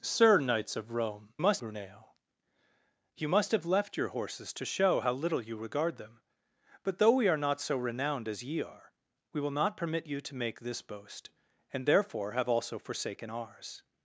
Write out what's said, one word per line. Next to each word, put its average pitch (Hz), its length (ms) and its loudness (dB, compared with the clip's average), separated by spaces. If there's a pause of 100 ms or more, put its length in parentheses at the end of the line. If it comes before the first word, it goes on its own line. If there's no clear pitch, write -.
Sir 220 360 6
knights 120 360 0
of 113 180 -6
Rome, 107 440 -4
must 185 260 2
Bruneo, 107 520 -10 (1040)
you 156 100 -4
must 185 260 2
have 180 120 2
left 185 320 0
your 123 120 0
horses 107 440 -6
to - 140 -8
show 185 340 2
how 123 140 0
little 147 280 -2
you 110 140 -8
regard 143 400 -4
them; 113 240 -16 (640)
but 180 140 -4
though 220 140 8
we 254 140 2
are 165 120 4
not 143 240 0
so 139 160 -2
renowned 123 500 -2
as 107 160 -6
ye 147 180 -4
are, - 300 -12 (400)
we 151 80 -4
will 143 100 -2
not 156 280 0
permit 160 280 -4
you 143 140 -4
to 139 160 -12
make 120 240 -4
this 120 220 -6
boast, - 480 -16 (420)
and 131 140 -4
therefore 143 460 2
have 120 180 -2
also 117 280 0
forsaken 113 540 -8
ours. 113 540 -12 (200)